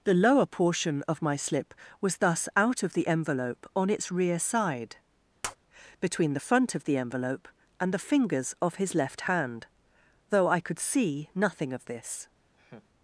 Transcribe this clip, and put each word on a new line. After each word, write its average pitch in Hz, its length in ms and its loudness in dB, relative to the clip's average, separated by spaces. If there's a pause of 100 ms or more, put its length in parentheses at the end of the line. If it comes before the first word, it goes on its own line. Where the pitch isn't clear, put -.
The 202 120 2
lower 220 320 6
portion 170 600 0
of 160 140 -2
my 147 140 0
slip - 380 -4 (280)
was 190 160 0
thus 170 380 2
out 226 260 2
of 185 120 -4
the 170 120 0
envelope 147 720 -2
on 190 140 2
its - 220 -2
rear 180 280 0
side, 156 580 -2 (1040)
between 170 320 0
the 139 80 -2
front 247 360 2
of 156 100 -4
the 139 120 2
envelope 127 520 -4 (320)
and 185 120 0
the 202 60 -2
fingers 175 640 0
of 175 160 -2
his 190 180 -4
left 139 280 -2
hand; 131 440 -2 (600)
though 190 180 4
I 170 140 2
could - 180 -6
see 151 560 -2
nothing 175 380 -2
of 123 140 -10
this. - 420 -12 (760)